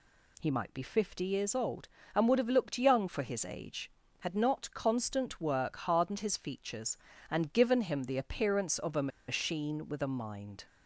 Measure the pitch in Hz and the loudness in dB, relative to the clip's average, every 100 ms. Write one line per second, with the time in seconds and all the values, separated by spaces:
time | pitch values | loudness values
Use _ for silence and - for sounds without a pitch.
0 | _ _ _ - 160 131 - - 131 220 | _ _ _ -6 -2 -2 -4 -10 0 0
1 | 202 - 185 190 202 262 190 120 - - | 0 -4 -2 -2 -2 -2 -2 -4 -12 -20
2 | - 202 226 262 233 262 - - 262 240 | -2 2 4 4 6 2 2 2 6 6
3 | 190 - 123 117 - - 104 - - _ | 2 -4 -4 -6 -6 -8 -10 -12 -12 _
4 | _ _ 185 190 240 269 - - 226 233 | _ _ -4 2 2 2 -6 0 2 2
5 | - 269 262 - 160 131 123 - - 170 | 0 -2 -2 -2 0 0 -2 -4 2 2
6 | 170 202 208 - - 131 - 110 113 - | 2 -2 -4 -6 -6 -10 -10 -8 -6 -8
7 | - - - 165 156 226 240 247 180 143 | -12 -20 -4 -2 2 4 6 6 2 -2
8 | 127 131 - - 214 202 196 - 165 151 | -2 -4 -4 -2 0 0 0 -4 -2 0
9 | 139 - - - - 160 147 151 151 143 | -2 -4 -6 -4 -2 -2 -2 -4 -6 -4
10 | 139 131 110 101 101 101 - _ | -2 -2 -4 -8 -10 -14 -18 _